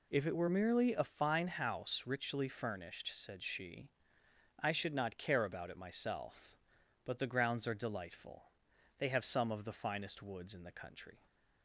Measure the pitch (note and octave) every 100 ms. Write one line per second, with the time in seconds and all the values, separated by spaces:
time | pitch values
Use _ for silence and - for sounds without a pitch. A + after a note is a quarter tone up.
0 | _ C#3+ D3+ D#3+ E3+ F#3 A3 A#3+ B3 A3+
1 | C#3+ - D3+ D#3+ F3 - B2 F2+ - -
2 | B2 C#3 - C#3 C3+ - A#2+ G2 F2 -
3 | - - - G2 - - F2+ G2+ C#3 _
4 | _ _ _ - _ - D3+ D#3+ E3+ C#3
5 | A#2 - - C3+ G2+ F2+ F2+ F2 F2+ -
6 | A2 F2 A1+ - - - _ _ _ _
7 | - B2 C3 B2 A#2+ A#2+ A#2+ G#2+ A#2 G2+
8 | F2 - - - - _ _ _ - _
9 | C#3 B2+ - C3+ A#2 G#2+ G#2+ - A2 G2+
10 | G2 - G2+ F#2+ F#2 G2 E2 - - -
11 | - - _ _ _ _